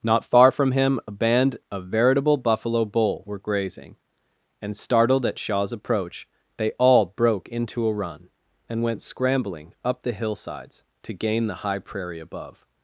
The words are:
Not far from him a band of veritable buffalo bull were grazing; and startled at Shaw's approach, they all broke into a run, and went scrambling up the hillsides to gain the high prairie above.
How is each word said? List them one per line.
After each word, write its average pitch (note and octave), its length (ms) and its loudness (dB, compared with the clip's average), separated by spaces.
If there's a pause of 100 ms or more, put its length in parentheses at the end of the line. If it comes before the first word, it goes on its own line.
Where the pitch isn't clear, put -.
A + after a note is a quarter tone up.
Not A2+ 220 2
far B2+ 260 8
from C3+ 200 0
him C3+ 360 2
a G#2+ 40 -12
band A#2+ 460 2 (140)
of F#2+ 140 -6
veritable C3 520 2
buffalo A#2 480 0
bull G#2 400 -2
were G#2 120 -8
grazing; G2 580 -4 (680)
and G#2 140 -6
startled B2 500 2
at G#2+ 120 -4
Shaw's G2+ 340 -4
approach, G2+ 560 -4 (300)
they A2 200 0
all B2+ 280 6
broke A2 440 0
into A#2 360 -4
a A2 80 0
run, F2 360 -8 (380)
and A2+ 140 -4
went A#2 200 -2
scrambling G#2+ 720 -4 (100)
up B2+ 180 -2
the A#2+ 100 -4
hillsides F#2 720 -8 (180)
to A2 120 -10
gain A2 340 0
the F#2+ 80 -4
high G2+ 240 -4
prairie F2+ 400 -8
above. D#2+ 460 -14 (180)